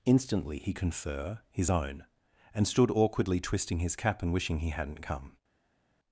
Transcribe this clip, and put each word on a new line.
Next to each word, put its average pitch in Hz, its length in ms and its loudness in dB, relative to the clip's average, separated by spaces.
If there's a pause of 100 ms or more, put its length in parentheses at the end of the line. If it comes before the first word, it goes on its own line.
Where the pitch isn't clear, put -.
Instantly 101 520 4
he - 160 -4
confer 82 640 -4 (120)
his 95 200 0
own 71 360 0 (480)
and 104 120 4
stood - 260 4
awkwardly 104 500 2
twisting 90 400 -4
his 85 160 -2
cap - 260 -2
and 87 100 0
wishing 85 280 -2
he 82 100 -2
hadn't 76 320 -8
come. 67 360 -10 (760)